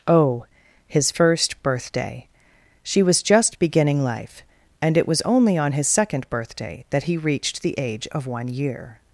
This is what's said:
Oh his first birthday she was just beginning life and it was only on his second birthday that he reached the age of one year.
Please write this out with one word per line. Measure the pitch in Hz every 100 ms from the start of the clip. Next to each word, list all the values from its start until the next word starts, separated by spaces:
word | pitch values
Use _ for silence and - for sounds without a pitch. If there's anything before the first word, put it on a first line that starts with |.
| -
Oh | 165 143 120 - _ _ _ _
his | 156 139
first | - 165 165 - -
birthday | 139 127 - 123 123 123 - _ _ _ _ _
she | - 190
was | 185 175
just | - 208 220 -
beginning | 170 160 147 143
life | 131 110 113 - - _ _ _
and | 156 160
it | -
was | 160
only | - 254 226 175
on | 147
his | 143 143
second | - 208 139 -
birthday | 120 113 - 110 - -
that | 143
he | 156 165
reached | 156 143 - -
the | 175 -
age | 127 110 -
of | 151 131
one | 120 123
year. | 123 139 117 - 113 _